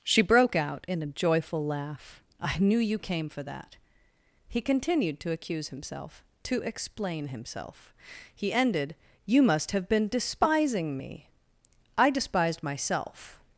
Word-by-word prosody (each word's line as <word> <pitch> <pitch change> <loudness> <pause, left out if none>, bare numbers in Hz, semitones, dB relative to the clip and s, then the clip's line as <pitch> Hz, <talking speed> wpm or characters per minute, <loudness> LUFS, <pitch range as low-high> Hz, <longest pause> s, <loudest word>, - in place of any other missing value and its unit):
She 225 - +6
broke 235 +2 +6
out 155 -3 -1
in 180 -3 -3
a - - -5
joyful 160 +1 0
laugh. 145 -1 -7 0.2
"I - - -2
knew 200 +5 +4
you 220 -2 +1
came 165 -7 -4
for 145 -1 -9
that." 140 - -12 0.7
He 235 - -1
continued 270 - 0
to 170 - -5
accuse 160 -1 -5
himself, 135 0 -12 0.2
to 250 -3 -1
explain 190 -8 -5
himself. 125 -4 -11 0.4
He 200 -1 -3
ended, 190 - +1 0.3
"You 260 +8 +6
must 155 - +3
have 195 -2 -1
been 215 0 +3
despising 250 - +1
me!" 135 - -11 0.7
"I 260 +4 +7
despised 175 - 0
myself. 140 -2 -4
180 Hz, 140 wpm, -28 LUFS, 150-235 Hz, 0.7 s, I